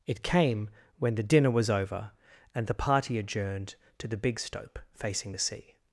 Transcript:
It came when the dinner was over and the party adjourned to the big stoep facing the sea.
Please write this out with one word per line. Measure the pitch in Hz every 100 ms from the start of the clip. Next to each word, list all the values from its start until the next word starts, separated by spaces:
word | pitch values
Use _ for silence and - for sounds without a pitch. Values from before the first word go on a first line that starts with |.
It | - 120
came | - 180 143 107 107 - _ _
when | 123
the | 110
dinner | 107 156 135
was | 117 113
over | 101 95 95 104 _ _ - _
and | 123 110
the |
party | 117 - 139 131 117
adjourned | 101 110 98 98 98 - _ _
to | 110
the | 107
big | 127 113
stoep | - - - - -
facing | - 107 98 101
the | 92
sea. | - - - _ _